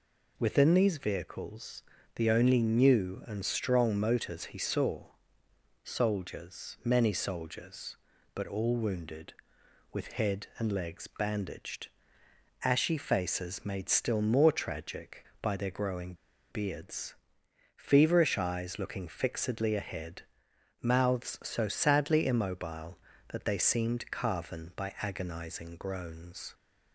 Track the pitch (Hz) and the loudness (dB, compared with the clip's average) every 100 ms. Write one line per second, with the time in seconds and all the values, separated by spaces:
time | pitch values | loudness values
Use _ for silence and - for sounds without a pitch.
0 | _ _ _ _ 113 - 143 180 196 156 | _ _ _ _ 2 6 6 6 4 2
1 | - 98 - - 90 110 - - _ - | -2 -2 -4 -8 -8 -10 -14 -16 _ -20
2 | _ - 110 113 123 127 113 113 135 120 | _ 0 4 6 6 6 4 6 8 6
3 | 92 101 - 104 92 - - 127 120 101 | 2 -6 -8 -6 -4 -4 2 4 4 2
4 | 107 120 - 85 - 101 - - 123 80 | 2 0 -2 -8 -8 -8 -4 0 0 -2
5 | - _ _ _ _ _ _ _ - - | -12 _ _ _ _ _ _ _ -14 0
6 | 117 101 90 80 87 - - - 117 123 | 0 0 -4 -10 -12 -14 -16 -6 2 4
7 | 117 95 - 87 82 - 95 - - - | 4 2 -4 -4 -6 -10 -14 -14 -14 -16
8 | _ _ _ - 92 98 117 120 110 92 | _ _ _ -6 -4 0 0 2 0 -2
9 | 82 78 80 - _ _ _ _ _ 104 | -6 -10 -12 -20 _ _ _ _ _ -6
10 | - - 107 98 - - 113 98 85 85 | -6 -2 0 0 -8 -4 -2 0 -2 -8
11 | - - 104 104 85 - - - - _ | -16 -4 -2 0 -4 -8 -12 -12 -14 _
12 | _ _ _ _ _ _ 131 123 - 160 | _ _ _ _ _ _ 0 0 0 -2
13 | - 107 90 - 87 - 101 98 92 - | 2 2 2 -4 -6 -6 -4 -4 0 0
14 | - 110 107 127 156 147 - 76 - 85 | 2 2 4 6 6 4 -6 -6 -8 -10
15 | 82 - - _ 110 98 98 90 101 90 | -10 -18 -20 _ -4 -2 -4 -4 -4 -4
16 | 90 87 _ _ _ 107 101 78 - - | -8 -10 _ _ _ -4 -4 -4 -10 -12
17 | - - _ _ _ _ _ _ - 143 | -12 -14 _ _ _ _ _ _ 6 6
18 | 156 175 160 - 90 90 90 - 95 - | 8 6 4 2 0 -2 -4 -6 -6 -6
19 | 87 - 127 - - 113 113 107 - 87 | -8 -2 -2 -2 -6 -2 0 0 -4 -8
20 | 82 87 - _ _ _ _ _ 120 127 | -8 -12 -20 _ _ _ _ _ 0 4
21 | 127 123 - - - - 104 - 151 147 | 4 0 -4 -12 -8 -4 -4 0 4 4
22 | 143 156 135 120 98 92 82 80 80 87 | 4 2 4 2 0 -2 -6 -6 -10 -14
23 | - - _ - - 101 - 120 113 120 | -20 -20 _ -6 -4 0 0 0 0 -2
24 | - - 113 90 - 82 82 - 98 - | -6 -4 -2 -2 -4 -10 -10 -8 -8 -4
25 | 104 92 90 82 82 - 85 82 95 95 | -6 -4 -6 -4 -8 -8 -12 -8 -6 -6
26 | 85 82 87 87 - - _ _ _ | -6 -10 -12 -14 -16 -16 _ _ _